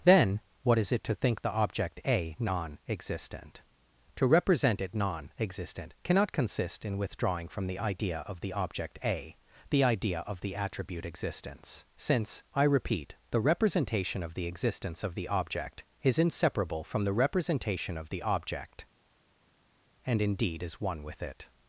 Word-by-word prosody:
Then, 180 - +8 0.2
what 120 -3 +6
is 105 - +1
it 120 - +1
to 110 - +1
think 120 -2 +1
the - - -1
object 110 -1 -1
A 80 -2 +1
non 90 -8 -2
existent? - - -4 0.5
To - - +3
represent 150 - +5
it 95 +1 -5
non 90 -8 -2
existent 95 -5 -4
cannot 195 +3 +4
consist 110 - 0
in 100 -2 -3
withdrawing 90 -3 -2
from 95 +1 -5
the 95 0 -4
idea 100 -5 -2
of 90 +2 -9
the - - -4
object - - -3
A - - -2 0.3
the 140 -1 +5
idea 105 -7 +2
of 100 -3 -6
the 100 -2 -4
attribute 95 -4 -5
"existence," 85 - -4
since, 110 -3 +1
I 140 - +4
repeat, 125 - +2
the 120 - +2
representation 130 - +3
of 85 -1 -7
the 90 0 -4
existence 85 -1 -1
of 100 -5 -3
the - - -5
object - - -2 0.2
is 135 +3 +5
inseparable 125 - +3
from 105 +5 -1
the 100 - +1
representation 130 - +1
of 80 -1 -8
the - - -5
object, - - -3 1.2
and 115 -4 +2
indeed 100 -4 0
is 85 - -5
one 90 -7 -3
with 75 - -11
it. - - -9
100 Hz, 160 wpm, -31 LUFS, 90-120 Hz, 1.2 s, Then